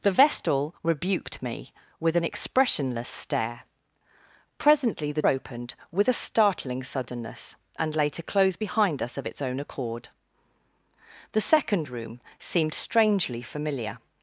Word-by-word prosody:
The 200 Hz, -, +4 dB
Vestal 165 Hz, -, +4 dB
rebuked 165 Hz, 0 st, -2 dB
me 120 Hz, -2 st, -6 dB, 0.3 s
with 165 Hz, 0 st, +1 dB
an 170 Hz, -, +3 dB
expressionless 140 Hz, -, +1 dB
stare. 120 Hz, +2 st, -2 dB, 0.9 s
Presently 255 Hz, -, +3 dB
the 150 Hz, +1 st, -1 dB
opened 120 Hz, -2 st, -2 dB, 0.2 s
with 205 Hz, +8 st, +2 dB
a 250 Hz, -, +6 dB
startling 180 Hz, -, +2 dB
suddenness 125 Hz, -3 st, -4 dB, 0.2 s
and 155 Hz, -1 st, -1 dB
later 150 Hz, +2 st, 0 dB
closed 190 Hz, +2 st, +2 dB
behind 210 Hz, -, +1 dB
us 125 Hz, -, -4 dB
of 140 Hz, -, -5 dB
its -, -, -5 dB
own 130 Hz, -1 st, -2 dB
accord. 120 Hz, -5 st, -6 dB, 1.2 s
The 215 Hz, -, +3 dB
second 210 Hz, -, +3 dB
room 115 Hz, -1 st, -8 dB, 0.2 s
seemed 155 Hz, -3 st, +1 dB
strangely 200 Hz, -, +3 dB
familiar. 125 Hz, -5 st, -5 dB
150 Hz, 125 wpm, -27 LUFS, 125-195 Hz, 1.2 s, a